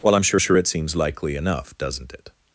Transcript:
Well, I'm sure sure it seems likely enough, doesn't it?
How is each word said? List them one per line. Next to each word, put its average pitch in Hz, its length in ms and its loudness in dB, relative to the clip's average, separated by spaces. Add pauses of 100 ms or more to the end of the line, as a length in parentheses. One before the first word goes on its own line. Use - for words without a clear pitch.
Well, 104 140 4
I'm 101 100 4
sure 95 160 2
sure 90 180 2
it 90 120 4
seems 78 280 -4
likely 76 400 -2
enough, 76 420 -6
doesn't 65 360 -10
it? - 220 -20 (180)